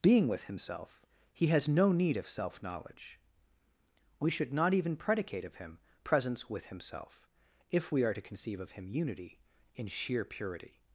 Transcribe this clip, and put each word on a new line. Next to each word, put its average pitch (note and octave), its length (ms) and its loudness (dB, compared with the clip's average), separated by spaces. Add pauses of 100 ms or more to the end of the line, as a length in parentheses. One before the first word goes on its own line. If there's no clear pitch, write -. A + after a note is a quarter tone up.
Being G3+ 260 8
with G2 180 -2
Himself, - 600 -10 (280)
He E3 140 2
has D3+ 200 4
no F3 240 6
need E3+ 260 2
of F#2 100 -6
self - 360 -6
knowledge. - 560 -10 (1000)
We D3+ 120 2
should C3+ 220 -2
not E3 200 2
even E3 220 2
predicate F#3+ 500 -2
of E2+ 100 -12
Him E2+ 240 -14 (240)
presence B2+ 460 0
with G#2 180 -6
Himself, - 640 -12 (400)
if E3+ 240 0
we C3+ 120 4
are A2 100 2
to G2 100 -6
conceive G2+ 380 -8
of F#2 120 -10
Him F#2+ 160 -12
Unity G2+ 520 -6 (340)
in A2 140 -8
sheer A#2 360 -2
purity. - 580 -8 (120)